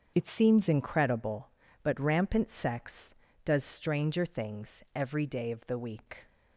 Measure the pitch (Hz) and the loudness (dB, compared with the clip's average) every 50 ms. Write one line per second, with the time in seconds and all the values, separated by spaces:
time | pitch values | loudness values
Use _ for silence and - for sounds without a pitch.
0 | _ _ _ 180 - - - - 220 220 220 220 190 - 156 143 - - - 160 | _ _ _ 0 0 0 2 6 6 8 8 6 6 4 2 2 2 0 2 2
1 | 147 127 123 113 - 110 107 104 - _ _ _ _ _ _ _ _ 147 139 - | 2 2 2 -2 -2 -4 -6 -6 -10 _ _ _ _ _ _ _ _ -2 -2 0
2 | 135 151 156 170 190 - - 220 - - - - - 139 120 120 - - - - | 0 2 2 2 2 2 2 0 0 0 -4 -4 -2 -2 -2 -4 -8 -10 -12 -12
3 | - - - _ _ _ _ _ _ - 151 143 - - - - - 160 151 147 | -12 -14 -16 _ _ _ _ _ _ 2 2 2 0 -4 -10 -6 -4 -2 0 0
4 | 147 156 - 175 175 165 _ - 110 107 104 104 107 - - - - _ _ 139 | 0 0 0 0 -2 -2 _ -6 -6 -6 -8 -10 -12 -10 -12 -12 -14 _ _ -6
5 | 139 131 147 151 151 135 139 123 120 117 117 110 - - 127 123 120 120 107 110 | -6 -2 -2 -4 -2 -2 -4 -4 -4 -4 -6 -8 -6 -6 -6 -4 -4 -8 -10 -10
6 | _ _ - - - _ _ _ _ _ _ | _ _ -20 -20 -20 _ _ _ _ _ _